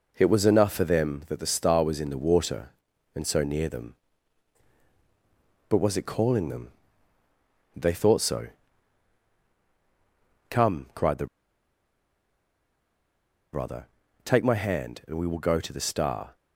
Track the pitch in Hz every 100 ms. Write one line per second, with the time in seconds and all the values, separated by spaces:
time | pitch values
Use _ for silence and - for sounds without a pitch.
0 | _ - 90 104 104 107 101 - 82 85
1 | 76 71 78 73 78 - 87 82 80 76
2 | 73 67 76 85 - 53 57 _ _ _
3 | _ 78 76 80 71 73 80 62 58 -
4 | _ _ _ _ _ _ _ _ _ _
5 | _ _ _ _ _ _ _ 104 98 95
6 | - - 117 120 78 60 58 _ _ _
7 | _ _ _ _ _ _ _ - 85 87
8 | 107 110 - 58 58 _ _ _ _ _
9 | _ _ _ _ _ _ _ _ _ _
10 | _ _ _ _ _ 123 113 80 65 -
11 | 80 67 71 _ _ _ _ _ _ _
12 | _ _ _ _ _ _ _ _ _ _
13 | _ _ _ _ _ 71 62 60 - _
14 | _ _ - 127 123 110 101 85 60 -
15 | - 80 85 82 85 82 - 69 - -
16 | 73 53 53 _ _